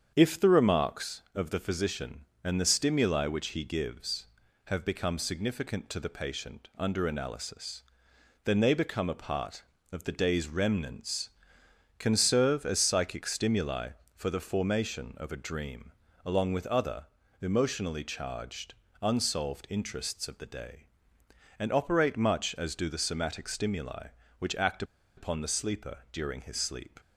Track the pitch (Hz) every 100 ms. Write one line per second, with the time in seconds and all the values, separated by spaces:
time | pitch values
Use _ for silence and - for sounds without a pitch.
0 | _ - 160 - 196 175 113 82 73 -
1 | - - _ 98 80 90 - 85 98 -
2 | 64 71 - _ 90 92 87 - 143 151
3 | 107 76 73 78 - 139 - 80 65 62
4 | - - - _ _ _ - 92 85 92
5 | 90 82 - 80 110 123 135 101 - 90
6 | 80 - 71 69 - - - - 95 95
7 | 85 73 65 57 - - - - _ _
8 | _ _ _ _ - 104 113 156 156 -
9 | 90 80 - 73 55 - _ _ _ 87
10 | - 80 90 90 73 82 104 101 69 -
11 | - - - _ - - _ _ _ _
12 | 113 110 - 123 131 147 - 95 - 92
13 | 90 - - - 110 110 73 64 60 -
14 | _ _ 98 90 - 98 95 104 110 -
15 | 62 - 76 76 - 78 71 60 65 _
16 | _ _ 90 92 92 92 - 123 73 53
17 | - _ _ _ 92 107 135 - 92 78
18 | 71 - 65 60 60 - - - _ _
19 | 104 120 - 82 71 69 - 101 - 69
20 | - - - - 67 65 60 78 _ _
21 | _ _ _ - - - 107 139 - 170
22 | 147 117 113 - - - 80 - 85 80
23 | - 80 80 78 - - 104 95 64 -
24 | - - - _ 92 - 95 - - _
25 | _ - - 80 76 - 107 104 64 -
26 | - 80 71 65 - - - 64 - -
27 | _